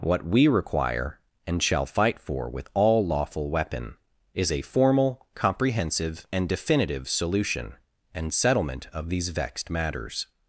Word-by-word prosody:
'What 90 +2 0
we 120 - +6
require, 70 - 0 0.3
and 85 0 -2
shall - - +3
fight - - +2
for - - -6
with - - -10
all 110 +2 +5
lawful 75 -2 -2
weapon, 80 -6 -4 0.4
is - - 0
a 70 - -1
formal, 135 - +3
comprehensive, 95 - 0
and 95 -2 -1
definitive 65 -2 0
solution 95 +8 -1 0.4
and 80 0 -5
settlement 70 -2 +2
of 80 +1 -7
these 90 -1 -1
vexed 85 - -5
matters. 80 -2 -4
85 Hz, 135 wpm, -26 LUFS, 75-100 Hz, 0.4 s, we